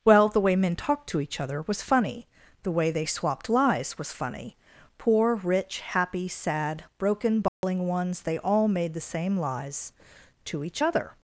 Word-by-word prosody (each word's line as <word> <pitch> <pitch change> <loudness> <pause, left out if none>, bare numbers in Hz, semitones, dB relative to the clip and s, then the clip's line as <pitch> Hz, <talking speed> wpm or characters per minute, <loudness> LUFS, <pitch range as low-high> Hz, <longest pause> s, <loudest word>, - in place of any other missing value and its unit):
Well, 210 -1 +9
the 215 0 +3
way 195 -2 +4
men 185 -2 +2
talked 290 +9 -1
to 160 - 0
each 140 - -6
other 140 +2 -4
was 205 -2 -2
funny. 240 -2 +2 0.4
The 190 - -1
way 165 -1 +2
they 160 -1 -2
swapped 135 -1 -2
lies 260 +4 +3
was - - -7
funny. - - -7 0.4
Poor, 230 0 +4
rich, 190 -1 -1
happy, 180 0 -1
sad, 155 -3 -3
broken, 210 +3 +2
bawling 185 -2 -1
ones 180 0 -2
they 160 0 -2
all 210 +3 +3
made 170 -5 0
the 165 - -6
same 180 +5 -2
lies 140 -2 -4 0.5
to 150 -2 -5
each 175 - -3
other. 320 +2 +1
185 Hz, 175 wpm, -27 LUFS, 165-215 Hz, 0.5 s, Well